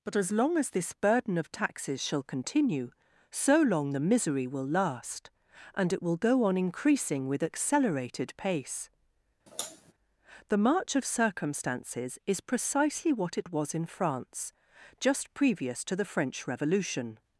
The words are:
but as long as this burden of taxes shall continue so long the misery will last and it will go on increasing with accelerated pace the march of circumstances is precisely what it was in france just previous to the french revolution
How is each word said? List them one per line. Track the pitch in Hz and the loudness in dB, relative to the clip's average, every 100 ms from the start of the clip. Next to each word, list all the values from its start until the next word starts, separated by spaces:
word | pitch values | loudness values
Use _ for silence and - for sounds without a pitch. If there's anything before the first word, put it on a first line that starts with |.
but | - | 0
as | 208 180 | 0 2
long | 214 277 339 | 2 4 2
as | - | 2
this | 185 170 | -2 -4
burden | - 202 233 - 170 | 0 4 4 2 -2
of | 156 | -2
taxes | - 202 - - 135 | -4 -4 -4 -6 -4
shall | - 147 | -2 -4
continue | - 135 - 302 285 147 120 _ _ _ _ | -2 -6 0 2 2 0 -4 _ _ _ _
so | - - 311 | -2 4 6
long | 285 165 143 | 6 2 0
the | 139 | 0
misery | 160 240 - 139 127 | 2 2 2 -2 -2
will | 139 | -4
last | 135 175 185 120 - - - _ _ - - | 0 0 0 -2 -10 -12 -14 _ _ -20 -10
and | - 180 | -2 0
it | 185 | 0
will | 175 170 | 0 0
go | 226 262 | 2 4
on | 208 185 | 4 2
increasing | 185 - 294 285 - 143 135 | 0 2 2 2 2 -2 0
with | 143 | 0
accelerated | 165 - - 294 247 143 123 - 127 | -2 -2 0 2 2 0 -4 -6 -6
pace | - 196 165 123 - - _ _ _ _ _ - - - - - _ _ _ _ - _ | -4 -2 -2 -4 -10 -10 _ _ _ _ _ -14 -10 -10 -12 -20 _ _ _ _ -20 _
the | 208 | 2
march | 220 349 - 277 | 4 2 0 -2
of | |
circumstances | - - 226 - 151 143 139 123 - - 127 - - | -2 0 0 0 -4 -4 -4 -4 -6 -8 -8 -6 -2
is | 196 | -2
precisely | - 247 - 277 294 - 339 | -2 -4 0 0 0 0 0
what | 233 175 - | 0 0 -4
it | 175 | -4
was | 151 147 | -2 -2
in | 165 | -4
france | 165 - 170 131 - - - _ _ - - _ | -6 -2 -2 -2 -8 -12 -12 _ _ -20 -20 _
just | 254 277 - | 0 0 -4
previous | - 285 190 127 120 | 0 2 2 -4 -6
to | - 190 | -6 -4
the | 202 | -2
french | - 131 - - | -2 -2 -4 -8
revolution | 123 151 196 175 - 117 110 _ | -2 2 2 0 -4 -6 -12 _